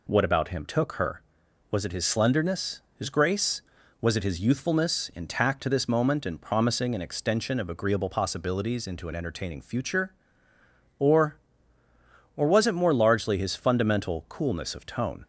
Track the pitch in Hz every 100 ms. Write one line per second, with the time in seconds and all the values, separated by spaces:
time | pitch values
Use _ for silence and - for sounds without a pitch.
0 | - 101 92 85 78 85 73 - - -
1 | 80 - _ _ _ _ _ 104 98 90
2 | - 110 113 143 165 190 - - _ _
3 | 143 151 151 202 - - _ _ _ _
4 | 113 107 98 85 104 139 170 160 170 -
5 | - 85 85 - 123 135 131 131 - 117
6 | 127 147 110 82 - 107 117 - 123 110
7 | 82 - - 110 - 131 90 85 101 101
8 | 95 - 98 90 90 92 104 120 95 87
9 | 85 80 85 - 92 73 - 120 - 190
10 | 190 _ _ _ _ _ _ _ _ _
11 | 139 160 151 - _ _ _ _ _ _
12 | _ _ _ - 147 202 220 175 175 131
13 | 110 113 - 98 92 - 127 123 110 104
14 | 98 82 - - 147 85 71 - - -
15 | 107 53